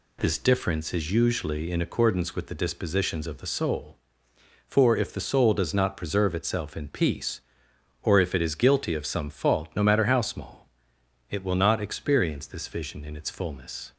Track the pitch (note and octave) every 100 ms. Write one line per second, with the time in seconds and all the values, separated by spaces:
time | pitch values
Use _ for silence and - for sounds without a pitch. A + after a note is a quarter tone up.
0 | _ - F#2 - - B2+ - D#2+ D#2+ F2+
1 | D#2 G#2+ A#2+ A#2 D#2+ D2+ E2+ F2 E2+ -
2 | A#2 F#2 E2+ - D#2+ D#2 F2 - E2+ F#2
3 | F#2+ D#2+ D#2 C#2+ F2+ - D#3 E2+ D2+ -
4 | _ _ _ _ _ _ _ - B2+ G#2
5 | G2+ G2+ - C#3 A#2 G2 E2+ G2+ G2 -
6 | E2 G2 G2+ F2 - F#2 D2+ - D2 -
7 | E3 F2+ - - _ _ _ _ _ _
8 | - G2+ F2+ F2+ E2 D#2 B2 C#3 - D#2
9 | - - D2 - D3+ F2+ D#2+ - G#2 G#2+
10 | G#2+ B2+ A2+ - - - _ _ _ _
11 | _ _ _ G2+ F#2 F#2 G2 A2 G#2 -
12 | - C#3 E2+ D2 - E2 - E2+ D#2 D#2+
13 | D2+ D2+ - - E2 C#2 C2 - -